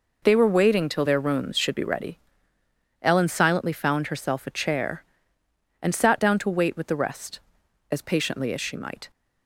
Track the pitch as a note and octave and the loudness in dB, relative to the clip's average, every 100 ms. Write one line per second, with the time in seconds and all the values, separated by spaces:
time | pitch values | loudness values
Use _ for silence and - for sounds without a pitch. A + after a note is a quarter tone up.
0 | _ _ - A3 A3+ F#3 G#3 G#3 D#3 - | _ _ 2 4 4 6 4 4 0 0
1 | D3 C#3+ C#3+ C#3 B2+ - - - - - | 0 0 0 -2 -2 -4 -2 -4 -4 -4
2 | - F3 _ _ _ _ _ _ _ _ | -6 -14 _ _ _ _ _ _ _ _
3 | - F3+ F3 - E3 F3 E3+ D#3 D3 D3 | 2 4 2 2 2 2 -2 -2 0 0
4 | D3 D3 - C3 - - - D3 A2+ E3 | -2 -6 -4 -4 -6 -6 -4 -2 -4 -8
5 | _ _ _ _ _ _ _ _ E3+ F3 | _ _ _ _ _ _ _ _ -4 2
6 | A3 - G#3 G3+ G#3 F3+ E3+ - D#3+ D3+ | 2 4 2 2 0 0 0 -2 -6 -2
7 | C3+ - - - _ _ _ _ _ C#3+ | -2 -6 -16 -18 _ _ _ _ _ -6
8 | - D#3+ - - C3 - - - - - | -2 -2 -2 -4 -6 -6 -8 -10 -12 -14
9 | - _ _ _ | -18 _ _ _